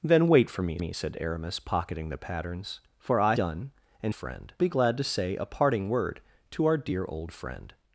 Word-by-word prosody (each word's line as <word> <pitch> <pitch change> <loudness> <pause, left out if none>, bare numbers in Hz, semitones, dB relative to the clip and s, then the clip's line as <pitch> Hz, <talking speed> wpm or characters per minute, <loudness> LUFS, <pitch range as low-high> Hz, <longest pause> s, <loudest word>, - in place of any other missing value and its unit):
"Then 165 0 +7
wait 130 -8 +8
for 95 - -4
me 85 -1 -3
me," 85 -2 -5
said - - -5
Aramis, 80 +2 -4
pocketing 85 -2 -3
the - - -7
patterns, 90 +3 -7 0.2
"for - - +2
I 105 +2 +5
done, 105 - -2 0.3
and 110 -1 -1
friend 65 -10 -9
be 180 - +4
glad 125 -8 +3
to 140 - -1
say 95 -6 -1
a - - -4
parting 115 -9 +1
word 125 +2 -1 0.3
to 160 - 0
our 160 0 +5
dear 95 -9 -3
old 80 0 -8
friend." - - -11
95 Hz, 205 wpm, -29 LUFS, 85-130 Hz, 0.3 s, wait